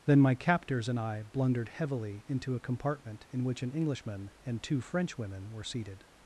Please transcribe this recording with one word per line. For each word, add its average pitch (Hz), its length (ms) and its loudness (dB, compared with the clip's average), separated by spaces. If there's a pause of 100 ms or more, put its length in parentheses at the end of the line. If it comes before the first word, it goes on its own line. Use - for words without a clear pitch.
Then 143 120 10
my 135 140 8
captors 131 560 2
and 120 100 -2
I 110 220 -4
blundered 123 480 0
heavily 110 580 -4
into 131 280 -2
a 120 40 -4
compartment 123 720 -4
in 127 120 -2
which 127 180 -2
an 127 100 -4
Englishman 123 600 -4 (120)
and 117 180 -4
two 139 200 -2
French 180 360 -4
women 98 340 -8
were 110 120 -10
seated. 101 420 -8 (200)